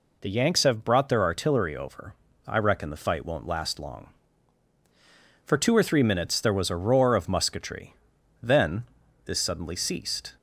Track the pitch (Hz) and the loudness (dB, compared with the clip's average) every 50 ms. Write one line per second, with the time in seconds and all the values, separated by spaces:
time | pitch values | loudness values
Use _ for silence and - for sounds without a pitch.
0 | _ _ _ _ - 101 95 107 127 160 175 - - 139 120 110 - - 117 131 | _ _ _ _ -10 -4 -2 0 0 2 2 2 2 2 2 2 0 2 2 2
1 | 139 - 127 110 95 85 85 - - 156 143 120 95 78 71 65 69 65 - - | 2 2 0 2 2 0 -2 -2 -2 0 0 0 0 -2 -4 -8 -10 -12 -12 -16
2 | - 104 - _ _ _ _ _ _ - 104 110 104 104 95 - - 73 76 - | -18 -18 -20 _ _ _ _ _ _ -2 -2 0 2 2 0 0 -2 -10 -10 -4
3 | - 101 87 73 - 82 82 73 53 78 85 80 78 - - - 76 69 64 - | -2 -2 -2 -2 -4 -8 -8 -8 -6 -6 -6 -4 -4 -6 -8 -8 -10 -12 -12 -14
4 | - - _ _ _ _ _ _ _ _ _ _ _ _ _ _ _ _ _ _ | -18 -20 _ _ _ _ _ _ _ _ _ _ _ _ _ _ _ _ _ _
5 | _ _ _ _ _ _ _ _ _ - 156 147 - - 233 226 185 - 160 151 | _ _ _ _ _ _ _ _ _ 0 0 2 4 4 4 4 4 4 4 4
6 | 131 110 98 87 85 - - - - 113 101 98 90 - 90 87 92 110 127 135 | 4 4 4 2 -2 -4 -4 0 0 0 2 2 0 -2 -2 -2 0 2 4 4
7 | 131 123 120 101 87 - 95 85 - - - 101 - - - - - - _ _ | 4 4 4 2 0 0 0 0 0 -2 -4 -8 -10 -10 -12 -12 -14 -18 _ _
8 | _ _ _ _ _ _ _ _ - 117 135 147 104 76 80 113 120 - _ _ | _ _ _ _ _ _ _ _ 0 2 4 4 4 2 -2 -6 -8 -10 _ _
9 | _ _ _ _ _ - 87 - - - 87 82 85 78 87 - - - 92 67 | _ _ _ _ _ -8 -6 -4 -4 -4 -6 -6 -8 -10 -8 -6 -6 -6 -6 -6
10 | - - - - - - - _ | -6 -8 -8 -8 -10 -16 -20 _